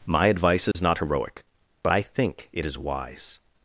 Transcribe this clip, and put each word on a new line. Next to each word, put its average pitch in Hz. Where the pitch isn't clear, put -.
"My 82
advice 90
is 107
not 82
heroic, 71
but 85
I 98
think -
it 78
is 73
wise. 67